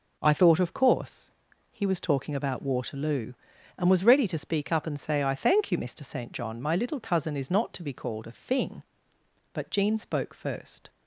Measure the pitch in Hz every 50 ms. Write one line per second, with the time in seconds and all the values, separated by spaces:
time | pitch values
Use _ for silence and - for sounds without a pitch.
0 | _ _ _ _ - 151 151 - 185 170 160 160 180 - _ - 262 254 165 -
1 | 131 - - - - - _ _ _ _ _ _ _ _ _ _ 202 190 190 -
2 | - - 147 131 - - 147 135 143 139 131 - - 139 131 123 127 - - 139
3 | 143 156 151 135 110 117 127 _ _ _ _ _ - - _ - 175 180 190 175
4 | 180 220 262 285 254 180 - 151 - _ 165 156 143 - 139 127 - 156 147 143
5 | - - 151 147 143 135 135 - - 240 381 427 - - 180 135 120 123 - -
6 | 135 - - 135 120 - - - 120 113 113 117 131 151 165 185 233 247 311 247
7 | - - 180 165 - 156 147 143 131 - 175 202 - - - - 170 147 127 -
8 | - 127 110 110 113 113 - - - - 262 277 180 - - 143 - _ _ _
9 | _ _ _ _ _ _ _ _ _ _ _ 156 139 _ - 202 196 208 220 214
10 | - _ - 143 - - - - - 139 120 - - - - - _ - _ _
11 | _